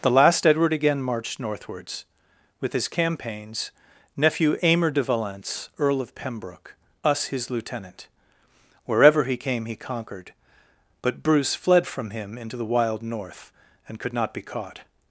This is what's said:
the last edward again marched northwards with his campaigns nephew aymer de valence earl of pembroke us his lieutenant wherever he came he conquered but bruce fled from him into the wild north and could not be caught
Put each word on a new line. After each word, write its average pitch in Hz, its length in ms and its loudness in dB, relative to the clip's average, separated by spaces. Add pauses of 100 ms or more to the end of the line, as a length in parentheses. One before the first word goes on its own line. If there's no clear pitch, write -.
the 127 100 2
last 143 360 6
edward 156 260 4
again 143 300 0
marched 120 360 -4
northwards 104 640 -8 (540)
with 131 140 -4
his 123 140 -2
campaigns 110 800 -4 (480)
nephew 151 460 2
aymer 170 260 4
de 143 140 2
valence 107 720 -4
earl 143 240 2
of 120 140 -10
pembroke 101 600 -10 (280)
us 147 220 2
his 127 260 -6
lieutenant 110 560 -8 (760)
wherever 135 400 8
he 127 120 -2
came 120 280 -4
he 113 100 -6
conquered 107 560 -10 (720)
but 131 180 -2
bruce 147 320 2
fled 180 320 4
from 113 240 -8
him 104 260 -8
into 120 220 -10
the 117 80 -4
wild 113 380 0
north 110 480 -10 (360)
and 113 120 -12
could 120 140 -6
not 117 200 -2
be 104 80 -8
caught 98 380 -10 (320)